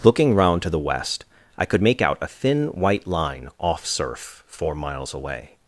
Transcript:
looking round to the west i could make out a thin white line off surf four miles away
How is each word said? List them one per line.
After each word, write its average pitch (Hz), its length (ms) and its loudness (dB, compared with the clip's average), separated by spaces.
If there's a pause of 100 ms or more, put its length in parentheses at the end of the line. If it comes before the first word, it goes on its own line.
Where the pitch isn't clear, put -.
looking 139 300 6
round 90 300 4
to 90 80 -4
the 80 80 0
west 69 460 -4 (340)
i - 60 0
could 98 180 0
make 120 200 2
out 73 200 0
a 78 60 -6
thin 147 400 -2
white 98 380 0
line 71 440 -4 (100)
off 85 260 -2
surf - 640 -8
four 80 260 -4
miles 71 400 -8
away 67 360 -10 (180)